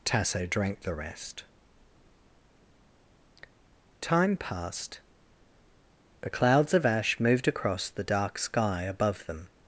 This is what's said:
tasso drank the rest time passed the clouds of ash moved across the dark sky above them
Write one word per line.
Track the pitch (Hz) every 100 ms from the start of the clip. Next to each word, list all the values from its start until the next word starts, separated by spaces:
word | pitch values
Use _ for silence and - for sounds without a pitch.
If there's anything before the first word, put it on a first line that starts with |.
tasso | - 113 95 90
drank | 90 107 98 101
the | -
rest | 78 78 - - - - _ _ _ - _ - _ _ _ _ _ _ _ _ _ _ _ _ - - _ _ _ _ _
time | - 170 185
passed | 196 - 92 87 - - - _ _ _ _ _ _ _ _ _ _ _ _
the | 117
clouds | - 123 139 151
of | 185 131
ash | 110 - -
moved | 120 127 147
across | - 104 95 -
the | -
dark | 98 101 101 -
sky | - - 107 90
above | 92 95 107 95 -
them | 80 90 _